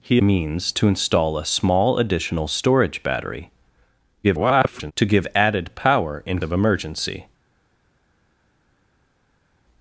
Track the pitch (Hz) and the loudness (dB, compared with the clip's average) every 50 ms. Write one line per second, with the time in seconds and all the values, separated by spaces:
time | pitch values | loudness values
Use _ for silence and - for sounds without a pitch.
0 | _ - 120 120 101 101 101 90 80 76 76 90 - - - - 113 104 95 - | _ 2 4 4 6 4 4 2 0 -2 -4 -4 -4 -6 -2 2 2 2 2 0
1 | - - - 87 80 80 78 76 76 - - - - 92 90 92 101 123 127 - | -2 0 0 2 2 0 -2 -4 -4 -4 -4 0 2 2 2 4 2 2 0 0
2 | 117 104 92 82 - - 87 80 78 78 - - - 127 131 131 113 78 - - | 0 -2 -2 -4 -4 -4 -4 -4 -4 -4 -6 -2 0 2 2 2 2 0 -2 -6
3 | _ 69 65 60 - - 57 71 78 - _ _ _ _ _ _ _ _ _ _ | _ -4 -4 -4 -6 -8 -10 -10 -14 -18 _ _ _ _ _ _ _ _ _ _
4 | _ _ _ _ - 101 90 76 92 127 135 139 - - - - - 78 - - | _ _ _ _ 0 0 2 2 0 2 2 2 2 0 -4 -10 -14 -10 -2 0
5 | 113 98 104 98 87 - - 98 104 107 104 95 85 - _ - - 131 139 123 | 2 4 4 2 2 0 0 2 2 2 0 -2 -6 -6 _ -2 0 2 2 2
6 | 87 76 73 73 - 95 92 87 85 78 85 92 101 110 98 85 - 78 76 - | 0 -4 -8 -10 -6 -6 -4 -4 -2 -2 0 0 2 2 0 0 -4 -10 -10 -8
7 | - - - - - _ _ _ _ _ _ _ _ _ _ _ _ _ _ _ | -8 -8 -8 -10 -14 _ _ _ _ _ _ _ _ _ _ _ _ _ _ _
8 | _ _ _ _ _ _ _ _ _ _ _ _ _ _ _ _ _ _ _ _ | _ _ _ _ _ _ _ _ _ _ _ _ _ _ _ _ _ _ _ _
9 | _ _ _ _ _ _ _ _ _ _ _ _ _ _ _ _ | _ _ _ _ _ _ _ _ _ _ _ _ _ _ _ _